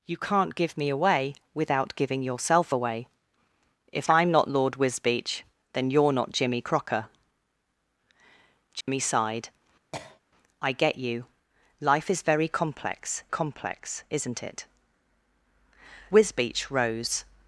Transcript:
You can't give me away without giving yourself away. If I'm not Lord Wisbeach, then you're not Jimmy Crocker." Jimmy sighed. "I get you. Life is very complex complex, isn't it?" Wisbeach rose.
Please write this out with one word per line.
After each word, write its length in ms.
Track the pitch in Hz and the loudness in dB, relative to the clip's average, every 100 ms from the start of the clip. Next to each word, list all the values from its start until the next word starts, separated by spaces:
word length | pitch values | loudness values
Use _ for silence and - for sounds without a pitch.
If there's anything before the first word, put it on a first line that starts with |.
| - | -10
You 100 | 170 | -8
can't 380 | - 202 175 | 0 0 0
give 220 | - 170 - | -2 -2 0
me 120 | 143 | -2
away 460 | 139 185 156 135 139 _ | 2 2 2 0 -8 _
without 420 | 156 156 135 - | -6 0 0 0
giving 280 | - 139 135 | -2 -2 -2
yourself 500 | 131 123 - 170 165 | -4 -4 2 2 2
away. 360 | 127 120 113 123 _ _ _ _ _ _ _ _ | -2 -2 -6 -10 _ _ _ _ _ _ _ _
If 180 | 151 - | -4 4
I'm 220 | 160 175 | 4 6
not 180 | 160 - | 4 4
Lord 240 | 139 131 | 2 2
Wisbeach, 720 | 131 135 - 120 120 - - - _ _ | 2 0 0 -2 -2 -4 -10 -12 _ _
then 160 | 131 131 | -4 2
you're 240 | 143 147 | 4 4
not 180 | 131 - | 2 -2
Jimmy 300 | - 127 123 | -2 -2 -2
Crocker." 460 | - 156 - 110 113 _ _ _ _ _ _ _ _ _ _ _ _ _ _ _ _ | 0 -2 0 -4 -4 _ _ _ _ _ _ _ _ _ _ _ _ _ _ _ _
Jimmy 260 | - - 135 | -10 -6 -4
sighed. 500 | - 127 110 113 - _ _ _ _ - - - _ _ _ _ | 0 0 0 -4 -10 _ _ _ _ -16 -14 -20 _ _ _ _
"I 100 | 139 | -6
get 220 | 127 156 - | 0 0 0
you. 300 | 123 117 123 _ _ _ _ _ | -4 -6 -10 _ _ _ _ _
Life 280 | 147 147 - | 2 2 2
is 140 | 180 | -2
very 260 | - 156 160 | 2 2 0
complex 760 | - 160 - 98 - - - - | 0 -2 -2 -8 -8 -10 -10 -8
complex, 800 | - 156 - 98 - - - - | -4 -4 -4 -10 -8 -12 -14 -6
isn't 320 | 151 127 117 | -6 -6 -8
it?" 240 | - - - _ _ _ _ _ _ _ _ _ _ _ - - - | -10 -14 -18 _ _ _ _ _ _ _ _ _ _ _ -20 -20 4
Wisbeach 580 | 208 214 - 123 - - | 6 6 0 -2 -4 -2
rose. 560 | 135 117 113 117 - - _ | 0 0 -2 -4 -6 -8 _